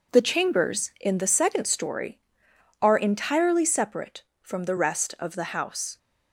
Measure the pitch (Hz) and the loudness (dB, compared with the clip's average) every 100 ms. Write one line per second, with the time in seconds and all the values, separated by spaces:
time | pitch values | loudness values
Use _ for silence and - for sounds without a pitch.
0 | _ 247 233 330 370 190 160 208 - _ | _ 4 4 0 0 2 0 -2 -8 _
1 | 202 190 190 - 349 359 - - 160 - | -2 0 0 2 2 0 -2 -4 -4 -6
2 | - - _ _ _ _ _ _ 208 214 | -8 -12 _ _ _ _ _ _ 4 4
3 | 208 208 - 294 349 339 311 - 214 - | 2 -2 0 2 4 2 2 0 -2 -4
4 | - - _ _ - 92 90 120 151 - | -10 -16 _ _ -10 -6 -4 0 0 0
5 | - - 170 175 160 170 - - - - | -6 -6 -8 -8 -6 -6 -6 -8 -10 -12
6 | _ _ _ | _ _ _